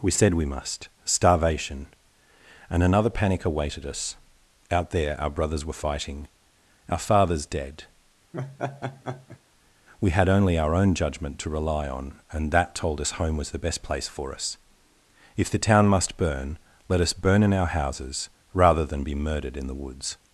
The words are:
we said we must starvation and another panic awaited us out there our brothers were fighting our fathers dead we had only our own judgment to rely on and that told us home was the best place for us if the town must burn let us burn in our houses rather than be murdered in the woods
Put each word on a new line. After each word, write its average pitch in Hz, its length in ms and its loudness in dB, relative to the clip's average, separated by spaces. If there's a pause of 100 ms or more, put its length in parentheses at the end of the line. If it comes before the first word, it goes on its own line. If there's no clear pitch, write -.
we 95 80 2
said 98 220 4
we 82 120 2
must - 440 -8 (160)
starvation 80 800 2 (840)
and 85 100 2
another 101 300 4
panic 95 340 0
awaited 76 400 -4
us - 320 -8 (540)
out 87 200 0
there 73 280 -2
our 73 100 -4
brothers 76 340 -4
were 78 100 -8
fighting 73 540 -6 (640)
our 82 80 -2
fathers 87 480 2
dead 71 380 -10 (2250)
we 98 120 2
had 90 180 4
only 95 300 4
our 78 160 2
own 95 180 4
judgment 73 460 -4
to - 100 -8
rely 76 400 -2
on 67 320 -10 (100)
and 76 200 -4
that 85 240 2
told 76 260 -4
us 73 100 -4
home 80 260 -2
was 73 120 -6
the - 160 -8
best 82 160 -4
place 69 260 -6
for 69 260 -10
us - 260 -8 (760)
if - 140 -2
the - 80 -2
town 104 300 6
must 95 300 2
burn 69 420 -4 (300)
let 90 120 2
us 85 120 2
burn 98 280 4
in 101 140 4
our 90 180 0
houses 69 560 -4 (240)
rather 82 320 6
than 71 180 -4
be 71 120 -4
murdered 71 420 -4
in 67 80 -6
the 67 160 -8
woods 67 380 -10 (160)